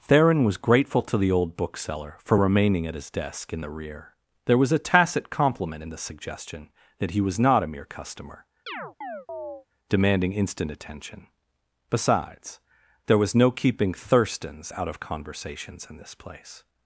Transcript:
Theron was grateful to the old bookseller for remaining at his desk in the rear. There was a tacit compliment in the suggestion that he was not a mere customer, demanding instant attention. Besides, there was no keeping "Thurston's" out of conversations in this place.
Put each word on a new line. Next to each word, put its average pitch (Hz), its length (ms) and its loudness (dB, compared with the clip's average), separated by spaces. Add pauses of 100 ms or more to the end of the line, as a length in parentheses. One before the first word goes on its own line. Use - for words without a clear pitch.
Theron 160 420 6
was 101 140 2
grateful 135 460 2
to - 140 -2
the 95 140 4
old 87 240 2
bookseller 76 640 -6
for - 160 2
remaining 98 540 4
at 78 80 -6
his 73 160 -10
desk - 420 -8
in 80 100 -8
the 76 80 -8
rear. 76 460 -12 (300)
There 123 120 4
was 131 140 4
a 160 80 2
tacit - 520 0
compliment 82 520 -2
in 80 60 -8
the 78 80 -10
suggestion - 720 -12 (300)
that 92 120 -2
he 101 100 2
was 95 180 0
not 123 240 4
a 78 40 -4
mere 71 180 -10
customer, - 600 -14 (1400)
demanding 98 420 2
instant 95 400 -4
attention. - 560 -16 (600)
Besides, - 720 -2 (460)
there 110 120 6
was 104 180 2
no 123 160 6
keeping 107 400 0
"Thurston's" 80 800 0
out 87 160 -6
of 80 120 -10
conversations 76 920 -12
in 80 80 -16
this - 160 -20
place. - 500 -18 (220)